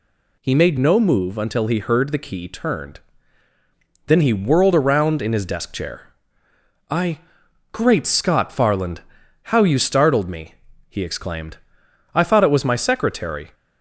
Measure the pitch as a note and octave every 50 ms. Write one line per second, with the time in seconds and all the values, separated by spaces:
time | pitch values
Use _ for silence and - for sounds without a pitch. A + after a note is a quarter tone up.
0 | _ _ _ _ _ _ _ _ _ C3+ C3 C#3+ E3+ F3+ D3+ B2+ B2+ D3 F3+ A#3
1 | A3+ F#3 C3+ G2 F2+ F#2 G2 G#2+ G#2+ A2+ - B2 A2 A2 A#2+ G#2+ - - A#2 A#2+
2 | C#3 D3 D3 C#3+ - - G2+ F2+ F2 F2+ - - - E3 B2+ D#2+ C#2+ C#2+ C#2 -
3 | _ _ _ _ _ _ _ _ _ _ _ _ _ _ _ _ _ _ _ _
4 | _ - D3+ F3 D#3 C3 A2 F#2+ G2 A2+ D3+ F3 F#3+ G3 F#3 D#3+ C3 C#3 C#3 D3
5 | D3+ D#3+ D#3+ D3 G2+ A2 A2+ G#2+ G2 F2 F2+ E2+ - - - - D#2+ C#2+ A#1+ -
6 | - _ _ _ _ _ _ _ _ _ _ _ _ _ _ _ _ _ D3 E3+
7 | F3+ F3 D#3 - _ _ _ _ _ _ _ _ _ _ - - A3+ B3 A#3 D#3
8 | - - - - - F#3+ E3 C3 F#2+ - - - B2+ G#2+ G2+ F#2+ F#2 F2 E2 -
9 | - - - _ _ _ _ _ _ - A3+ A#3 G#3+ F3+ C#3+ B2+ - - - C3+
10 | D3 D#3+ C#3 A2 F#2 F2+ F2 D#2+ D#2+ - - _ _ - - - _ _ _ G2+
11 | F#2 E2 - - - F#2 E2+ D#2+ D#2+ D#2+ - - _ _ _ _ _ _ _ _
12 | _ _ _ D#3+ E3+ - A3 G#3+ F#3+ D3+ D3 C3+ - C3 A#2+ A#2 - - C4 -
13 | - A#2+ - - F2+ E2 D#2 C#2+ D2+ - _ _ _ _ _ _